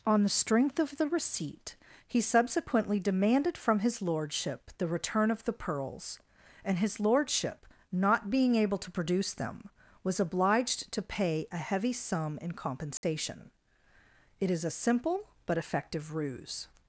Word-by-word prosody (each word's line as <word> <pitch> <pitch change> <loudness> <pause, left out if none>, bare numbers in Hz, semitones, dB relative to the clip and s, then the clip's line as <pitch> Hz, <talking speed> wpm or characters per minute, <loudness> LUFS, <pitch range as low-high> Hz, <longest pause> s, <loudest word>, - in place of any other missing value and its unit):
On 215 -1 +6
the 200 - +4
strength 255 - +4
of 290 -3 0
the 315 - +2
receipt 335 +1 -3 0.3
he 240 - +2
subsequently 230 - +3
demanded 210 - +3
from 225 -2 +2
his 230 +1 0
lordship 155 -4 -3
the 180 - 0
return 215 +6 +1
of 225 0 -1
the 235 - -1
pearls, 145 - -6 0.5
and 195 -2 +1
his 215 +1 0
lordship, 240 +8 +2 0.2
not 200 +3 +3
being 260 -2 +5
able 210 -3 +2
to 185 - -9
produce 180 +2 0
them, 210 -3 -8 0.3
was 185 0 -1
obliged 200 +7 +2
to 220 -2 -3
pay 165 -6 -1
a 175 - -6
heavy 195 +9 -1
sum 160 -11 -3
in 170 +1 -6
compensation. 155 +3 -5 0.9
It 195 - 0
is 175 -2 0
a 165 - -1
simple 325 - 0 0.2
but 170 -1 +1
effective 160 -1 -4
ruse." 140 -6 -6
200 Hz, 150 wpm, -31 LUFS, 175-235 Hz, 0.9 s, On